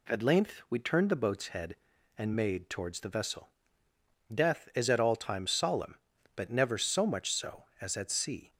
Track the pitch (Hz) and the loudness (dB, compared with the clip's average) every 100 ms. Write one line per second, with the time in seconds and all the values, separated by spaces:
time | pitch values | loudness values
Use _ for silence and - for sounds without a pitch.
0 | - 113 117 175 214 - - 120 - 160 | -4 0 4 4 4 -6 -4 -4 2 2
1 | 196 147 110 98 - 92 85 - _ _ | 2 2 2 0 -6 -6 -8 -10 _ _
2 | _ - 110 107 107 92 90 - 87 87 | _ -4 -2 2 2 0 -4 -6 -6 -6
3 | 101 107 101 - - _ _ _ _ _ | -6 -4 -4 -8 -12 _ _ _ _ _
4 | _ _ _ 110 165 151 - - 120 117 | _ _ _ 2 2 2 -4 -2 4 4
5 | 117 110 - 98 92 - 170 139 - - | 4 2 -2 -4 -2 0 0 0 -4 -12
6 | _ _ _ - 98 120 131 107 - - | _ _ _ -10 -2 2 2 2 0 0
7 | 202 95 - - - - - _ 95 104 | 0 0 -2 -4 -6 -12 -20 _ -6 -6
8 | 98 - - 107 - | -4 -4 -4 -6 -10